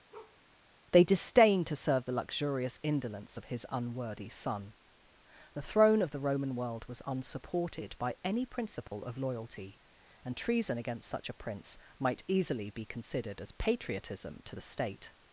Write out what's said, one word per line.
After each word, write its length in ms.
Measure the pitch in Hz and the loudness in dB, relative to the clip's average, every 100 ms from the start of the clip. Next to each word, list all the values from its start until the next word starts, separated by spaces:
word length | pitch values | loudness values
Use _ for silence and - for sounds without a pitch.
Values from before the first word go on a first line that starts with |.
| _ 427 - - _ - _ _ - | _ -20 -20 -20 _ -20 _ _ 6
They 120 | 180 | 8
disdained 640 | 175 190 - - 220 190 165 | 8 6 6 8 8 6 2
to 80 | |
serve 300 | 147 - 131 | 2 4 2
the 60 | 123 | 2
luxurious 680 | 123 87 - 147 135 127 - | -4 -4 -4 -2 -2 -2 -2
indolence 560 | 151 147 123 104 107 | 0 0 -2 -8 -8
of 100 | - | -10
his 200 | - 123 - | -6 -8 -4
unworthy 600 | 127 120 120 120 104 101 | -4 -4 -6 -6 -8 -6
son. 440 | - 143 104 101 - - - - - - - - | -2 -2 -2 -8 -16 -20 -20 -20 -20 -20 -20 -12
The 80 | - | -10
throne 400 | - 214 214 220 | 0 6 8 8
of 100 | 160 | 2
the 80 | 139 | 0
Roman 360 | 139 139 135 | 0 0 0
world 300 | 123 120 113 - | -2 -4 -6 -6
was 140 | 160 | -6
unsupported 920 | - 131 127 - - 180 175 - 101 - | -4 -2 -2 -4 -4 -2 -2 -6 -10 -4
by 140 | 123 - | -4 -4
any 220 | 180 220 | -2 -2
principle 580 | 254 - 220 - - 104 | -2 -4 -4 -4 -6 -8
of 140 | - 120 | -6 -4
loyalty; 600 | 135 120 113 - 95 - - - - - | -4 -4 -6 -10 -12 -16 -20 -20 -20 -12
and 140 | 127 127 | -6 -2
treason 400 | - 233 226 240 | 0 2 2 0
against 320 | - 226 - | -4 -2 -2
such 180 | - - | -2 -6
a 60 | |
prince 440 | - - 101 - - - - | -8 -8 -4 -2 -2 -6 -2
might 240 | 131 123 - | -2 -2 0
easily 400 | 190 180 127 104 | 0 2 -2 -4
be 160 | 117 | -8
considered 560 | 110 117 - 131 110 101 | -8 -6 -2 -2 -4 -6
as 100 | - | -8
patriotism 880 | - - 240 - 98 - 98 80 - | -2 -2 0 -4 -6 -6 -6 -6 -8
to 100 | - | -10
the 80 | - | -4
state. 540 | - - 120 - - - - | 0 0 -2 -6 -14 -18 -20